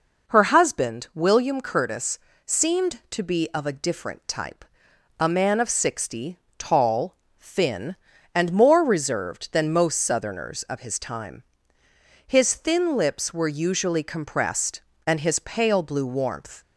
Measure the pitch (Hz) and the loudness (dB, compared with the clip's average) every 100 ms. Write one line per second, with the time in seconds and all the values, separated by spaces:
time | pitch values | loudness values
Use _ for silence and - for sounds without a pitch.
0 | _ _ _ 220 190 311 349 - 123 113 | _ _ _ 4 6 6 4 0 -4 -4
1 | - 160 175 220 254 269 - 165 123 110 | -12 -2 4 4 2 -6 -2 -2 -2 -4
2 | - - _ _ - - 320 349 370 - | -6 -8 _ _ -6 0 2 2 0 -4
3 | _ - 175 175 160 156 143 139 175 170 | _ -8 -2 -2 -2 -2 -4 -4 -6 -4
4 | 107 - - - 80 - - _ _ _ | -8 -10 -10 -8 -10 -12 -20 _ _ _
5 | _ - 165 180 196 214 233 - 147 - | _ -2 0 2 2 2 0 0 -2 -4
6 | - 113 135 180 _ _ - 156 117 113 | -10 -8 -10 -12 _ _ 0 2 4 0
7 | 175 _ _ _ - - 156 95 127 190 | -4 _ _ _ -8 -2 -2 -2 -8 -12
8 | _ _ _ 175 175 190 254 330 302 180 | _ _ _ -2 0 6 8 8 4 0
9 | 139 110 90 - - 165 156 170 170 - | 0 -2 -4 -10 -2 0 2 2 2 0
10 | - 117 104 90 60 - - 127 117 - | -2 -2 -4 -8 -8 -10 -10 -10 -8 -10
11 | - 117 101 64 _ _ _ _ _ _ | -8 -8 -8 -16 _ _ _ _ _ _
12 | _ _ - 262 254 - - 339 349 262 | _ _ 2 4 4 -2 0 0 2 2
13 | 151 - - 165 160 147 170 190 185 165 | 0 -2 -8 -2 -4 -2 -2 -2 0 -2
14 | 151 165 147 147 98 - - - _ _ | -4 -8 -4 -2 -2 -2 -6 -8 _ _
15 | - 160 165 - - - 226 196 156 143 | -2 0 0 -2 -6 -2 2 2 0 -4
16 | 131 131 127 78 - - _ | -2 -2 -4 -4 -14 -20 _